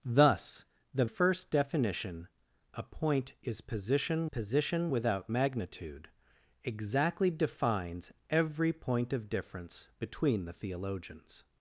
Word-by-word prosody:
Thus 140 +3 +5 0.3
the 130 -1 +4
first 180 +10 +2
definition, 110 - 0 0.5
"A - - -5
point 135 -4 -1
is 115 -4 -4
position 140 - 0
position 150 +6 0
without 115 -7 +1
magnitude," 110 - -2 0.5
exactly 140 - +1
defines 105 - -1 0.2
every 160 +1 +3
point 125 -5 -1
of 110 -5 -3
difference 85 -3 -5
between 95 -5 0
the 85 - -9
theologians. 95 0 -7
125 Hz, 105 wpm, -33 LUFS, 100-150 Hz, 0.5 s, Thus